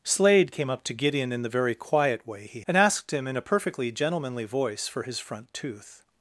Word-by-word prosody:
Slade 195 -2 +6
came 150 -3 -4
up 130 - -4
to - - -3
Gideon 140 0 0
in 120 0 -4
the 120 - -4
very 125 0 0
quiet 145 -2 +1
way 105 -2 -12
he 115 +1 -13
and 180 - +2
asked 200 -3 +5
him 135 -3 -3
in 130 - -5
a 125 - -2
perfectly 185 - -1
gentlemanly 135 -3 -3
voice 125 -2 -3
for - - -6
his 125 -3 -6
front 115 +4 -12
tooth. 105 -9 -11
130 Hz, 220 wpm, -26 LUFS, 120-150 Hz, -, Slade